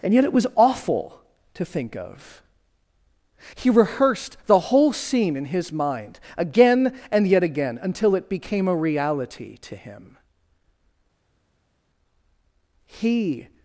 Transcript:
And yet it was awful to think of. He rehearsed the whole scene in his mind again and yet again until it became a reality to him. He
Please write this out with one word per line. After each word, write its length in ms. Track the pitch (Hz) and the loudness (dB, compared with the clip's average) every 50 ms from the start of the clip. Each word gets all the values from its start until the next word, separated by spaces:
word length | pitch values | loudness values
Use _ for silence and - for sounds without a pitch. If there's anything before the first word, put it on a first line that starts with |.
| - | 0
And 100 | 185 214 | 2 2
yet 100 | 254 277 | 4 2
it 100 | - - | 4 2
was 140 | 254 196 - - | 0 0 2 4
awful 640 | - 226 262 254 - - - 143 98 - - - - _ _ _ _ _ _ _ | 4 4 4 4 -2 -4 -4 -2 -2 -4 -8 -14 -20 _ _ _ _ _ _ _
to 100 | - 175 | -10 -10
think 320 | - - 147 123 110 - | -8 -6 -8 -8 -8 -10
of. 460 | 95 87 92 - - - - - - _ _ _ _ _ _ _ _ _ _ _ _ _ _ _ _ _ _ _ _ - - - | -12 -14 -14 -16 -20 -20 -20 -20 -20 _ _ _ _ _ _ _ _ _ _ _ _ _ _ _ _ _ _ _ _ -20 -20 -20
He 140 | - - 254 | -2 0 4
rehearsed 680 | 214 233 214 170 - - 269 269 226 - - - - - _ | 4 4 4 4 2 0 2 2 2 -2 -8 -16 -18 -16 _
the 120 | - 208 180 | 4 4 4
whole 340 | 165 - 240 277 302 302 | 4 2 4 4 4 4
scene 440 | 220 - - - - 240 214 175 147 | 0 -4 -6 -2 -2 0 0 0 -2
in 100 | 135 143 | -4 -6
his 240 | 131 160 180 165 - | -4 -4 -6 -4 -4
mind 480 | 151 156 147 143 135 117 104 104 - - - - - | -4 -4 -4 -4 -4 -6 -10 -14 -18 -20 -20 -14 -6
again 560 | - - 156 131 220 247 247 247 254 262 254 262 - - - | -6 -6 0 4 6 6 6 6 2 0 -2 -2 -6 -10 -2
and 160 | - 208 208 | 0 0 2
yet 160 | 185 190 185 | 4 2 2
again 360 | 180 165 139 147 139 127 117 120 | 2 0 -2 -4 -4 -4 -6 -6
until 340 | - 185 180 - 220 208 190 | -6 -8 -4 0 0 0 0
it 140 | 185 185 - | 0 -2 -6
became 400 | 196 170 - - 208 202 190 185 | -10 -10 -6 -6 -4 -2 0 0
a 80 | 180 | 0
reality 840 | 160 160 160 151 143 143 151 151 143 123 - - - 120 104 107 113 | 0 0 -2 -2 -2 -2 -2 -4 -4 -6 -10 -12 -18 -18 -18 -18 -20
to 180 | - - 107 | -18 -18 -18
him. 400 | 98 - 113 101 104 - - 131 _ _ _ _ _ _ _ _ _ _ _ _ _ _ _ _ _ _ _ _ _ _ _ _ _ _ _ _ _ _ _ _ _ _ _ _ _ _ _ _ _ _ _ _ _ _ _ _ _ _ _ _ _ _ | -16 -16 -18 -18 -18 -20 -20 -20 _ _ _ _ _ _ _ _ _ _ _ _ _ _ _ _ _ _ _ _ _ _ _ _ _ _ _ _ _ _ _ _ _ _ _ _ _ _ _ _ _ _ _ _ _ _ _ _ _ _ _ _ _ _
He 600 | _ - - 220 226 233 233 214 175 135 113 117 - _ _ | _ -12 -6 -4 -2 -2 0 -2 -4 -4 -6 -10 -20 _ _